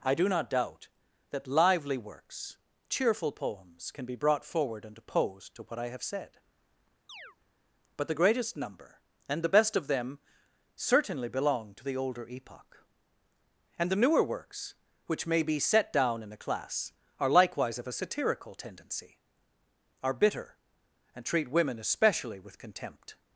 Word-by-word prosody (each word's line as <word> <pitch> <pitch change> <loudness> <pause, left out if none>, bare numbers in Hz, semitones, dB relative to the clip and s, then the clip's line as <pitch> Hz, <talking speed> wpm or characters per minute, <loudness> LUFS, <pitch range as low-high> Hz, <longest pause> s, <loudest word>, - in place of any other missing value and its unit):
I 135 0 +3
do 175 +5 +3
not 175 -6 0
doubt 125 -1 -2 0.4
that 140 -1 -6
lively 155 -1 +4
works, 105 -4 -10 0.3
cheerful 215 - +1
poems, 90 -8 -7
can 130 - -9
be 125 0 -6
brought 150 +2 +2
forward 130 -10 -2
and 110 0 -15
opposed 95 -3 -2
to - - -12
what 115 - -11
I 120 0 -4
have 125 -1 -10
said; - - -6 1.6
but 145 - -3
the 160 - 0
greatest 225 - +3
number, 100 -4 -10 0.3
and 150 +4 -2
the - - +4
best 215 +3 +6
of 155 - +1
them, 135 0 -2 0.6
certainly 120 -2 +2
belong 125 -6 -1
to 115 - -19
the 135 -1 -3
older 130 -3 -4
epoch: 125 +1 -15 0.9
and 170 +2 0
the - - +3
newer 255 +10 +5
works, - - -7 0.3
which - - -2
may 165 -1 +3
be 155 -1 0
set 215 +7 +4
down 120 -4 +2
in 105 -1 -12
a 105 - -13
class, - - -4 0.3
are 135 - +2
likewise 145 -8 +5
of 120 - -9
a 125 - -6
satirical - - -3
tendency, - - -9 0.8
are 130 0 0
bitter, 210 +6 +1 0.6
and - - -12
treat 160 -7 0
women 145 -6 +2
especially 120 - +3
with 100 +1 -18
contempt. - - -12
135 Hz, 155 wpm, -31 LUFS, 120-170 Hz, 1.6 s, best